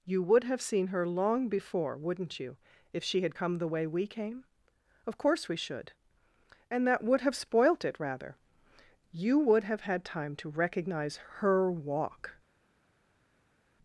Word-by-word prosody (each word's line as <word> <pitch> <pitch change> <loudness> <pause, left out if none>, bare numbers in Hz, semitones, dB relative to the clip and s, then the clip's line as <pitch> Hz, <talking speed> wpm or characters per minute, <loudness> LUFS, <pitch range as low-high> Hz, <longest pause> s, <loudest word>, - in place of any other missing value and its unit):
"You 185 0 0
would 230 +7 +6
have 255 -1 -2
seen 195 -4 +1
her 180 -2 -1
long 210 +8 +1
before, 195 -6 -2
wouldn't 175 +3 -5
you, 130 0 -9 0.3
if 170 - -5
she 185 - +1
had 165 -3 -2
come 175 -2 -2
the 170 - -1
way 160 0 -1
we 175 +5 -2
came?" 225 +4 -8 0.6
"Of 230 - -7
course 295 - +2
we 170 - -2
should." 165 - -7 0.8
"And 250 +1 +1
that 250 -2 +4
would 255 +3 +3
have 280 -2 +2
spoilt 280 +9 +4
it - - -3
rather. 135 -4 -7 0.7
You 225 - +2
would 220 -7 +6
have 215 0 -3
had 185 -3 -2
time 145 -3 -6
to 155 - -9
recognize 170 -2 -2 0.2
her 190 -2 +4
walk." 155 -3 -4
185 Hz, 160 wpm, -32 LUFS, 165-230 Hz, 0.8 s, would